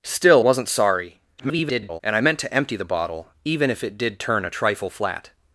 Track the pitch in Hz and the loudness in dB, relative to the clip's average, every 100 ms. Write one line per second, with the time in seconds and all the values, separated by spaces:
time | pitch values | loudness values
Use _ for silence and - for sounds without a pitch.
0 | - - 180 147 117 131 107 - 104 92 | -8 2 6 8 6 2 0 2 2 2
1 | 87 _ _ - 131 165 151 123 101 82 | -4 _ _ -8 -4 -2 -2 -4 -6 -6
2 | 107 107 143 156 135 131 139 104 92 87 | -2 2 2 0 -2 -2 -2 -6 -4 -2
3 | 85 82 - _ 151 160 139 113 117 104 | -2 -6 -12 _ -4 0 0 -2 -6 -4
4 | 117 101 - 110 92 - 110 101 95 - | -6 -4 -2 -2 -2 -2 -2 0 -6 -4
5 | 101 87 - _ _ | -6 -6 -14 _ _